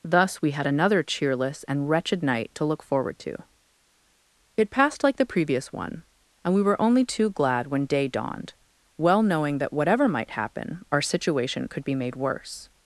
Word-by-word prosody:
Thus 180 +2 +3
we 155 -3 +1
had 145 0 -4
another 165 +6 +3
cheerless 135 0 -2
and 140 +1 -2
wretched 165 +4 0
night 125 -6 -1
to 155 - -2
look 155 0 -2
forward 135 -2 -2
to. - - -9 1.2
It 220 -1 +2
passed 280 +3 +3
like 275 -1 +4
the 270 - +3
previous 150 - -1
one, 165 - -9 0.4
and 175 +2 +2
we 200 - +4
were 205 +1 +2
only 245 +4 +5
too 220 -3 0
glad 130 -9 0
when 140 0 -1
day 140 0 +1
dawned, 130 - -7 0.4
well 175 +6 +5
knowing 155 -9 +1
that 140 - -3
whatever 220 - +3
might - - -2
happen, 180 - -7
our 145 0 +3
situation 150 -5 -1
could - - -9
be 140 0 -2
made 125 -1 -4
worse. 130 0 -6
150 Hz, 180 wpm, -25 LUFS, 140-195 Hz, 1.2 s, only